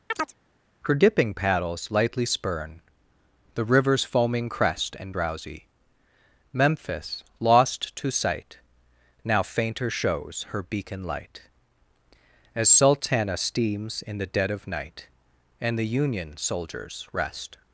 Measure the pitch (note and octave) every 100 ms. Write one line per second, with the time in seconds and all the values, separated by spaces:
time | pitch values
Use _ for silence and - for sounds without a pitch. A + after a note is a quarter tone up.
0 | _ A4+ D#4 _ _ _ _ _ - C#3+
1 | G3 - A#2 F#2+ G2 F2+ F2 E2+ - G#2
2 | A#2 B2+ A#2+ - G2+ E2 D#2 E2 _ _
3 | _ _ _ _ _ - A2 C3 C3+ C3+
4 | - B2 A#2+ A#2+ A#2+ - G2+ D#2+ - -
5 | F#2+ F#2 E2 D#2+ D2+ D2 _ _ _ _
6 | _ _ _ _ _ B2+ C#3+ D#3 - E2
7 | - - - _ A2+ A#2+ C3 - - -
8 | C#3 - G2 D#2+ - - _ _ _ _
9 | _ _ A2+ G#2+ F#2 - A2+ - A#2+ -
10 | G#2 D#2 D#2 - - G#2+ F#2 G#2+ - F#2+
11 | F2+ D2 D#2 - - _ _ _ _ _
12 | _ _ _ _ _ A#2 A2+ - C3+ C#3+
13 | - B2 G2+ F2+ - - A2+ G#2 A2 -
14 | - G#2 F#2+ G#2 F#2+ G#2 - D#2+ D#2+ -
15 | - _ _ _ _ _ A#2 A2+ A2 B2
16 | D3 G#2 D#2+ D#2+ - F#2+ E2 - G#1 -
17 | - F#2 D2 - - - _